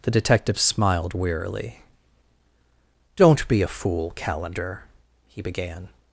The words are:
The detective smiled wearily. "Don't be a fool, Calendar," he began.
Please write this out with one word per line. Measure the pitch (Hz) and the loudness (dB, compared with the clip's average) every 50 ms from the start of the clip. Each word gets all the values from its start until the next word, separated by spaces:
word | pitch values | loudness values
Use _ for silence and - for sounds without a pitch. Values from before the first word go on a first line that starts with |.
| - | -2
The | 135 | 2
detective | 117 113 - - 123 110 - - 104 - | 0 0 4 4 2 2 2 -2 -2 0
smiled | - - - - 104 98 90 85 82 92 98 | 0 0 0 2 2 2 2 0 -2 -4 -4
wearily. | 90 90 90 82 80 87 95 98 104 - 117 - - - _ _ _ _ _ _ _ _ _ _ _ _ _ _ _ _ _ _ _ _ _ _ _ _ _ _ | -4 -4 -2 -4 -4 -6 -8 -8 -8 -8 -10 -12 -18 -20 _ _ _ _ _ _ _ _ _ _ _ _ _ _ _ _ _ _ _ _ _ _ _ _ _ _
"Don't | - 190 165 151 - - - | 6 8 8 8 6 4 0
be | 123 104 | 2 2
a | 92 - | 2 0
fool, | - - - 101 90 85 80 85 | -4 -6 -4 -2 -2 -2 -4 -6
Calendar," | - - - 92 80 78 87 85 90 90 87 92 95 - - - _ _ _ _ _ _ _ _ | -8 -6 -6 -4 -4 -4 -6 -8 -8 -8 -8 -8 -10 -12 -16 -20 _ _ _ _ _ _ _ _
he | - 107 | -16 -10
began. | 101 92 90 - 90 87 82 90 90 - _ _ _ _ | -10 -8 -6 -6 -8 -8 -10 -14 -16 -16 _ _ _ _